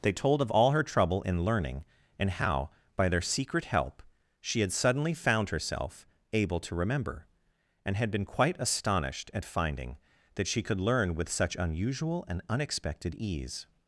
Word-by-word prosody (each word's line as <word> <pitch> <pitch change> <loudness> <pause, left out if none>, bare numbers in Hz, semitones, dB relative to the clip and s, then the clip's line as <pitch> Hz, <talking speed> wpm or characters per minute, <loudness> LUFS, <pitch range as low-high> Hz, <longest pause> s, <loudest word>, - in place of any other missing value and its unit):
They 105 - +3
told 140 +10 +3
of 140 - 0
all 115 +5 +7
her 155 +2 +4
trouble 95 - +2
in 90 -2 0
learning, 80 - -1 0.3
and 100 0 +1
how, 70 -6 0 0.3
by 95 -1 +4
their 85 -1 +2
secret 135 - 0
help, - - -1 0.4
she 115 - 0
had 95 -4 +1
suddenly 145 - +3
found 110 - +2
herself - - -4 0.3
able 100 -6 +2
to 85 - -7
remember, 110 +9 -2 0.6
and 100 0 -1
had 115 -2 0
been 100 -2 -1
quite - - +2
astonished 65 - 0
at - - -4
finding 70 -6 -3 0.4
that - - -1
she - - +1
could - - -2
learn 105 -4 +2
with 85 +1 -3
such - - +1
unusual 130 - -2
and 90 +1 -5
unexpected 100 - -2
ease. 80 - -6
100 Hz, 170 wpm, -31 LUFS, 85-130 Hz, 0.6 s, all